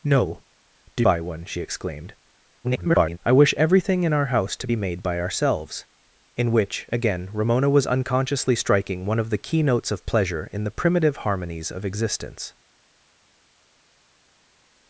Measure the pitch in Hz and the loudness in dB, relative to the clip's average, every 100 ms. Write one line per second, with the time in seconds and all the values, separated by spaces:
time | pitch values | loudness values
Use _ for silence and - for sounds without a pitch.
0 | 147 135 87 82 _ _ _ _ - - | 2 2 2 -4 _ _ _ _ -12 2
1 | 113 85 85 82 90 87 80 - 90 73 | 2 2 -2 -8 -8 -8 -6 -6 -8 -8
2 | 90 - _ _ _ _ 123 127 87 123 | -14 -18 _ _ _ _ -4 -2 2 4
3 | 82 85 - 127 143 - 160 190 - 185 | 2 0 2 6 6 4 4 4 2 0
4 | 175 147 135 127 95 - 120 113 98 87 | 2 0 2 0 0 -6 -4 -2 -2 -4
5 | 92 87 90 - 147 92 76 - - _ | -2 -2 -4 -2 0 0 -4 -12 -16 _
6 | _ _ _ - 120 113 101 - - 120 | _ _ _ -2 2 2 2 -6 -4 -2
7 | 113 110 95 107 110 123 139 143 - 131 | 0 -2 -4 -2 0 2 4 4 2 -2
8 | 127 127 135 135 - 120 - 101 - 90 | 0 0 0 -2 0 0 2 2 2 -6
9 | 95 113 113 107 - 160 147 120 - 101 | -2 -2 0 -4 0 0 2 2 0 -6
10 | - 113 90 82 90 104 107 - 170 175 | 0 0 0 -2 -6 -4 -6 -2 0 2
11 | 156 135 110 95 87 82 80 92 101 98 | 0 0 -2 -2 -4 -8 -8 -6 -6 -2
12 | 110 - 60 - - _ _ _ _ _ | -4 -4 -8 -12 -16 _ _ _ _ _
13 | _ _ _ _ _ _ _ _ _ _ | _ _ _ _ _ _ _ _ _ _
14 | _ _ _ _ _ _ _ _ | _ _ _ _ _ _ _ _